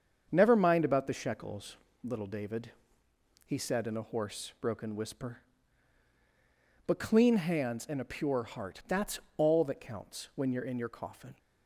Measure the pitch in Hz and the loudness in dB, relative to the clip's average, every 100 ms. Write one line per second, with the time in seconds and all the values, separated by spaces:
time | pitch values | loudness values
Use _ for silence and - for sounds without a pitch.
0 | _ _ _ 160 214 233 175 170 151 135 | _ _ _ 4 6 8 6 4 4 2
1 | 135 - 135 110 104 104 - - _ _ | 0 -6 -6 -6 -8 -10 -12 -18 _ _
2 | 120 120 101 104 104 113 117 - _ _ | -8 -6 -6 -6 -6 -6 -8 -20 _ _
3 | _ _ _ _ _ 139 - 123 113 110 | _ _ _ _ _ -6 -2 -2 -2 -6
4 | 110 117 104 - - _ 120 107 113 104 | -4 -4 -4 -6 -14 _ -4 -4 -6 -6
5 | 107 - 123 120 _ _ _ _ _ _ | -8 -8 -12 -12 _ _ _ _ _ _
6 | _ _ _ _ _ _ _ _ - 170 | _ _ _ _ _ _ _ _ -2 -2
7 | - 220 240 226 160 165 123 117 - 139 | 4 6 8 6 2 0 0 -4 -6 -6
8 | 120 - 151 127 113 123 95 - - 185 | -6 -4 0 0 -2 -8 -8 -10 -4 -4
9 | 202 - - - 156 165 143 127 - 104 | -2 -8 -10 0 4 4 2 -2 -8 -12
10 | 101 - - - 135 123 131 123 117 - | -12 -16 -12 -4 -2 -2 -4 -4 -6 -6
11 | 80 - 131 135 _ _ | -12 -12 -20 -20 _ _